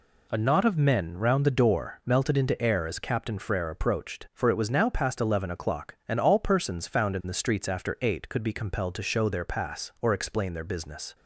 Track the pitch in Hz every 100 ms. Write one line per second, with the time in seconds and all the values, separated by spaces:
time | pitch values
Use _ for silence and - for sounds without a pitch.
0 | _ _ _ 110 113 160 226 165 143 117
1 | 82 87 113 135 143 127 120 87 62 -
2 | - 127 135 139 131 127 117 98 80 -
3 | - 120 - 104 - 98 82 80 120 90
4 | - - - _ 120 98 107 139 233 -
5 | 135 - 110 104 92 87 - 78 - -
6 | - 113 127 202 - 190 - 87 - 127
7 | 104 95 90 92 - 104 - 92 - -
8 | 123 80 - 120 110 - 104 - 92 92
9 | 101 113 107 95 85 - 82 73 - _
10 | 117 98 - 110 95 82 82 87 73 69
11 | - -